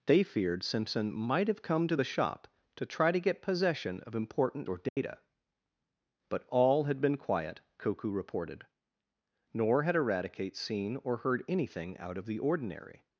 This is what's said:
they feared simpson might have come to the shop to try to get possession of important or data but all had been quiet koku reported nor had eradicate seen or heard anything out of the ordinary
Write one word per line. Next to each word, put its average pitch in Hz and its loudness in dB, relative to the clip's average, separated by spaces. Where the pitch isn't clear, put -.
they 170 8
feared 92 0
simpson 107 -2
might 131 0
have 214 -2
come 165 0
to 160 0
the 135 0
shop - -2
to 131 -6
try 160 2
to 180 0
get 180 0
possession 170 0
of 110 -12
important 113 0
or 90 -2
data - -4
but - -4
all 131 4
had 139 -2
been 143 2
quiet 85 -4
koku 107 -2
reported 90 -4
nor 113 2
had 170 0
eradicate 95 0
seen 104 -4
or 120 -4
heard 127 0
anything 92 -4
out 90 -6
of 95 -8
the 110 -4
ordinary 127 -4